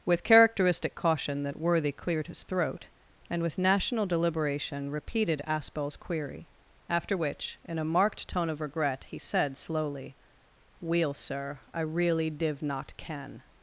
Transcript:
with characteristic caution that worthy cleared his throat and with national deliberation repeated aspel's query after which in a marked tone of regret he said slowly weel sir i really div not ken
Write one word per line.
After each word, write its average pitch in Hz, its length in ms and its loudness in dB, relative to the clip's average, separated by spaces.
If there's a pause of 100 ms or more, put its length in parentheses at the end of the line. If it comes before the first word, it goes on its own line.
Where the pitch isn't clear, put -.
with - 180 2
characteristic 220 720 6
caution 147 480 0
that 139 160 -6
worthy 160 320 2
cleared 156 360 -2
his - 160 -6
throat 170 440 -2 (420)
and 170 140 -2
with 165 160 -2
national 196 480 2
deliberation 151 840 0
repeated 160 540 0
aspel's 151 520 -4
query 151 500 -6 (420)
after 170 280 0
which 151 480 -4
in 165 120 -4
a 160 80 0
marked 180 420 2
tone 170 220 -2
of 156 120 -4
regret 143 480 -2
he 151 100 -12
said 147 380 0
slowly 143 580 -4 (680)
weel 165 320 2
sir 139 460 -4 (140)
i 170 80 -2
really 160 500 2
div 151 320 -2
not 139 340 -4
ken 135 460 -10 (200)